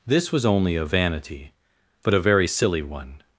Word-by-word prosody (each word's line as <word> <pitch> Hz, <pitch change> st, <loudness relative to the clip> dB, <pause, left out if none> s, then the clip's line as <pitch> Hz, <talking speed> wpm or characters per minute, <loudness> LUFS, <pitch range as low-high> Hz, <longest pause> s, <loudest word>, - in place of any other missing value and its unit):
This 165 Hz, +7 st, +1 dB
was 150 Hz, -7 st, 0 dB
only 95 Hz, -5 st, +1 dB
a 80 Hz, -1 st, -3 dB
vanity, 75 Hz, -4 st, -3 dB, 0.5 s
but 110 Hz, -, +1 dB
a 100 Hz, -, +5 dB
very 100 Hz, -1 st, +3 dB
silly 85 Hz, -1 st, 0 dB
one. 70 Hz, 0 st, -14 dB
90 Hz, 175 wpm, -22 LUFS, 75-105 Hz, 0.5 s, a